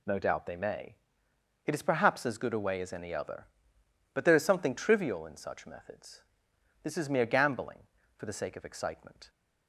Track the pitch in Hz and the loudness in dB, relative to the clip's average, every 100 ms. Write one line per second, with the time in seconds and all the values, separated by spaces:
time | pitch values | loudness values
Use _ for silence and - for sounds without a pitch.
0 | - 98 98 78 - 87 104 78 - - | -2 0 2 0 -2 -6 -4 -6 -10 -20
1 | _ _ _ _ _ _ - 151 - 156 | _ _ _ _ _ _ -4 0 0 4
2 | 190 - 127 110 123 110 98 95 90 90 | 4 4 -6 -2 -2 -2 -2 -2 -6 -8
3 | 87 78 - 50 - _ _ _ _ _ | -6 -6 -6 -10 -14 _ _ _ _ _
4 | _ - 151 160 175 185 143 120 - 214 | _ 0 6 6 6 2 2 -2 4 4
5 | 160 87 80 73 - - - 69 - - | 4 -4 -8 -12 -12 -12 -14 -16 -18 -20
6 | - - _ _ _ _ _ _ 156 175 | -20 -20 _ _ _ _ _ _ -6 -4
7 | 139 135 113 131 147 117 78 - - _ | 0 2 4 4 4 0 -8 -14 -20 _
8 | _ _ 107 - 92 - 82 - 82 - | _ _ -10 -6 -8 -8 -14 -6 -6 -6
9 | - - - _ _ _ | -18 -20 -20 _ _ _